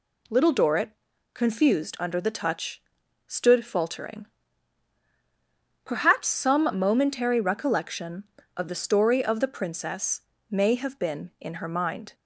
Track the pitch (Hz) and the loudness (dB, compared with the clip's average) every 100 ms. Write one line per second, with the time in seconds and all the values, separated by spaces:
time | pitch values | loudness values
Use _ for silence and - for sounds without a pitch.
0 | _ _ _ 226 330 247 156 160 220 _ | _ _ _ 4 4 4 4 2 -2 _
1 | _ _ _ - 240 220 302 170 156 - | _ _ _ -2 -2 4 4 4 -2 -6
2 | 175 175 190 220 165 165 - - _ _ | -4 -2 -2 -2 -4 -4 -8 -12 _ _
3 | _ _ _ - 240 240 226 180 165 - | _ _ _ 2 6 6 4 -2 -2 -6
4 | - - 208 _ _ _ _ _ _ _ | -12 -12 -18 _ _ _ _ _ _ _
5 | _ _ _ _ _ _ _ _ - 220 | _ _ _ _ _ _ _ _ -8 0
6 | 311 508 - - 262 285 311 190 190 233 | 2 2 0 -2 2 2 2 2 2 2
7 | 285 269 240 240 185 196 285 175 - - | 2 0 0 0 0 -2 0 0 -2 -10
8 | 170 175 - _ _ - 165 175 - 202 | -8 -10 -14 _ _ -10 -6 -6 0 4
9 | 214 254 - 226 269 - 180 165 160 190 | 4 2 0 -2 -4 -4 -6 -6 -8 -6
10 | - - _ _ _ 196 202 240 269 - | -6 -6 _ _ _ 0 2 2 -4 -4
11 | 170 147 175 _ - 170 165 170 175 - | -4 -4 -10 _ -10 -8 -6 -4 -4 -6
12 | 208 _ | -14 _